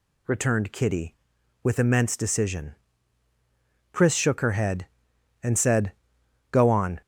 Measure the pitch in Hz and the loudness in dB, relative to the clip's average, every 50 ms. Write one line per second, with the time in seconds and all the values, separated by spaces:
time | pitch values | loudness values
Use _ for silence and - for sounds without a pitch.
0 | _ _ _ _ _ - 127 - - 135 120 110 104 92 - - 107 104 95 87 | _ _ _ _ _ -6 -6 -2 -2 -2 0 0 -2 -4 -4 -2 -2 -2 -2 -4
1 | 82 80 _ _ _ _ _ _ _ _ _ _ _ 127 113 - 120 123 123 123 | -6 -8 _ _ _ _ _ _ _ _ _ _ _ -2 0 2 2 2 2 2
2 | 120 113 - - 113 104 - - 107 98 95 85 73 73 - _ _ _ _ _ | 2 0 -2 -4 -4 -4 -2 -2 -2 -2 -4 -8 -10 -12 -16 _ _ _ _ _
3 | _ _ _ _ _ _ _ _ _ _ _ _ _ _ _ _ _ _ - - | _ _ _ _ _ _ _ _ _ _ _ _ _ _ _ _ _ _ 0 2
4 | 180 165 - - - 151 127 - - 120 101 110 110 98 95 90 90 _ _ _ | 2 2 2 0 0 -2 0 0 -2 -2 0 0 -2 -2 -2 -4 -8 _ _ _
5 | _ _ _ _ _ _ _ _ - 120 117 - - 127 113 110 104 95 _ _ | _ _ _ _ _ _ _ _ -4 -2 -2 2 2 2 2 2 0 -2 _ _
6 | _ _ _ _ _ _ _ _ _ _ - 127 123 120 113 104 95 90 85 80 | _ _ _ _ _ _ _ _ _ _ 2 4 4 4 4 2 0 -2 -6 -8
7 | _ | _